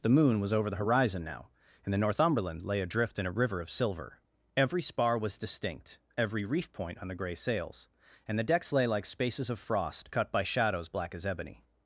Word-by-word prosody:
The 110 - +1
moon 130 -4 +7
was 100 0 -1
over 110 -1 +2
the 100 - -5
horizon 105 -3 +3
now, 75 -5 -10 0.4
and 100 - -1
the - - +1
Northumberland 105 - +2
lay 100 -1 -1
adrift 110 +4 -1
in 100 - -1
a 90 - -2
river 110 -4 0
of 85 - -10
silver. - - -1 0.4
Every 135 +7 +4
spar 120 -6 +2
was 110 -3 -3
distinct, - - -4 0.2
every 110 -3 0
reef 155 - -2
point 85 -3 -8
on - - -9
the 95 - -7
grey 90 -1 -5
sails, - - -3 0.4
and 110 - -2
the 115 - +2
decks 170 +5 +2
lay 130 -3 +5
like 105 -4 0
spaces 125 0 0
of 120 -4 -3
frost 105 - -2
cut - - -1
by 100 - +2
shadows 95 -6 +1
black - - -5
as - - -9
ebony. - - -6
105 Hz, 215 wpm, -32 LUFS, 95-120 Hz, 0.4 s, moon